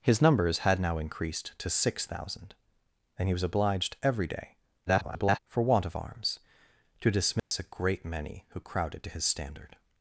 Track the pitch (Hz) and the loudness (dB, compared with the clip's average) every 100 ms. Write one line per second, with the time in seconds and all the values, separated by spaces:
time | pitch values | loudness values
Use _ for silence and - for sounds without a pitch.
0 | - 110 156 123 85 85 98 92 90 82 | 4 6 6 6 4 2 2 4 2 0
1 | 78 - 82 - - - 95 - 123 - | -4 -4 -6 -6 -12 -8 -4 0 0 -2
2 | - 87 - - - - _ _ _ _ | -8 -8 -8 -12 -14 -20 _ _ _ _
3 | _ - 95 90 90 101 104 95 - - | _ -2 0 2 2 2 2 2 -4 -2
4 | 139 117 82 - - _ _ _ - 92 | 0 0 -2 -4 -10 _ _ _ 0 0
5 | - 82 101 98 _ - 120 113 87 80 | 0 -2 0 0 _ -2 4 2 2 -6
6 | - - - - _ _ _ _ _ _ | -10 -8 -8 -8 _ _ _ _ _ _
7 | 117 98 - - _ - - - 92 95 | 0 2 0 -2 _ -8 -8 -2 -2 -2
8 | - 80 76 98 _ 87 - 92 80 80 | -4 -6 -8 -12 _ -14 -6 -2 -2 -4
9 | 87 85 - - 71 76 78 - _ _ | -10 -4 -4 -4 -6 -12 -18 -20 _ _